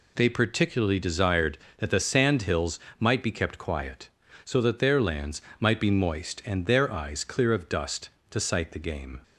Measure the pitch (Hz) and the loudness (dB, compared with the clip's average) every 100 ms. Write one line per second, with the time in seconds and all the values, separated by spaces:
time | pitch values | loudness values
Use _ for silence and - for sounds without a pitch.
0 | _ - 120 120 117 - 170 127 104 98 | _ 2 2 2 -2 0 -2 2 2 2
1 | 87 80 92 85 80 - - - 107 98 | 0 2 4 4 2 -2 -18 -8 -2 0
2 | - 135 135 143 95 82 85 - - - | 2 2 4 2 2 0 0 -6 -16 -2
3 | 113 131 - - 90 - - 78 67 67 | 0 2 -2 -2 -4 -4 -6 -4 -6 -12
4 | - _ _ - - 131 117 117 131 143 | -20 _ _ -20 -2 2 2 2 2 2
5 | 101 73 73 - - - 107 110 107 98 | 0 -2 -6 -10 -14 0 0 2 2 4
6 | 90 78 90 - - 95 87 127 139 101 | 2 0 -8 -10 -4 -4 2 2 2 -4
7 | 76 76 - - 120 110 85 87 71 - | -6 -8 -6 0 0 0 -2 -4 -4 -10
8 | - _ _ 110 - 95 82 80 80 73 | -12 _ _ -6 -2 -2 -2 -8 -8 -8
9 | 65 64 _ | -10 -14 _